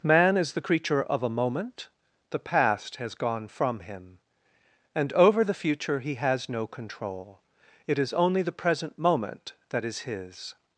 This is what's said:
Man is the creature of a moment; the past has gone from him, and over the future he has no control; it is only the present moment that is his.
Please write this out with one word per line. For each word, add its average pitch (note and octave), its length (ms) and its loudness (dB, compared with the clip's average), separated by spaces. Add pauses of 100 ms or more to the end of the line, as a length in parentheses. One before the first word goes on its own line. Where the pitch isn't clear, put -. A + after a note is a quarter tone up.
Man E3+ 320 6
is F3+ 180 0
the D3+ 80 -4
creature D#3+ 420 0
of - 180 -2
a B2 80 -2
moment; B2 600 -4 (420)
the C3+ 80 -4
past B2 560 0
has A#2+ 180 -10
gone A2+ 340 -4
from A#2+ 340 -2
him, F#2 400 -16 (760)
and C#3+ 160 0
over G#3 320 6
the G3 100 0
future D3 460 -2
he C#3+ 140 -6
has C3 340 -2
no A2+ 180 -4
control; G2+ 760 -10 (440)
it C#3+ 120 0
is C3+ 160 -2
only F#3 280 2
the E3 100 -2
present - 460 -2
moment D#3 540 -2 (180)
that A2+ 140 -2
is A2+ 160 -6
his. F#2 540 -10 (240)